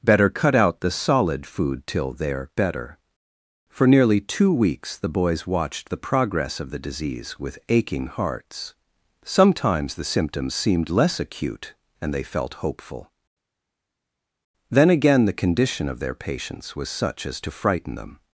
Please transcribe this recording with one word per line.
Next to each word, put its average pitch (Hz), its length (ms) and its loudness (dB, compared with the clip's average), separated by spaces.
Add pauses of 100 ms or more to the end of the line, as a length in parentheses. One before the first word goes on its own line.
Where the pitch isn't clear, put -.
Better 104 280 6
cut 143 240 0
out 101 240 4
the 90 100 -2
solid 87 560 0
food 67 400 -4
till 69 260 -4
they're 67 440 -6
better." 71 420 -4 (720)
For - 160 0
nearly 127 340 6
two 196 320 2
weeks 107 460 0
the 95 120 -4
boys 85 360 0
watched 85 440 -4
the - 140 -8
progress 95 560 -2
of 69 120 -8
the 71 80 -8
disease 67 600 -8
with 67 200 -10 (100)
aching 76 380 0
hearts. - 680 -8 (500)
Sometimes 104 680 2
the - 100 -8
symptoms 71 520 -2
seemed 87 340 0
less 120 300 2
acute - 560 -8 (260)
and 78 100 -4
they 69 120 -4
felt - 420 -6
hopeful; - 460 -8 (1600)
then 143 200 6
again 139 340 6
the 98 80 2
condition 90 560 0
of 62 100 -6
their 64 140 -4
patients - 640 -10
was 71 140 -6
such - 340 -6
as - 160 -8
to - 100 -8
frighten 85 460 -2
them. 55 240 -14 (220)